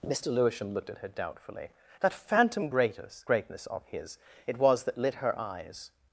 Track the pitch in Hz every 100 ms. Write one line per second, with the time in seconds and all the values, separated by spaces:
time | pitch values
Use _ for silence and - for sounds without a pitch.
0 | 135 139 156 123 120 - 101 101 92 -
1 | 98 - 85 - - - 73 _ _ -
2 | 190 - - 214 233 220 156 127 120 -
3 | - - - 117 92 87 - 95 - 78
4 | 80 - - - - 117 135 123 - 120
5 | 131 - 127 - 107 92 85 87 - _
6 | _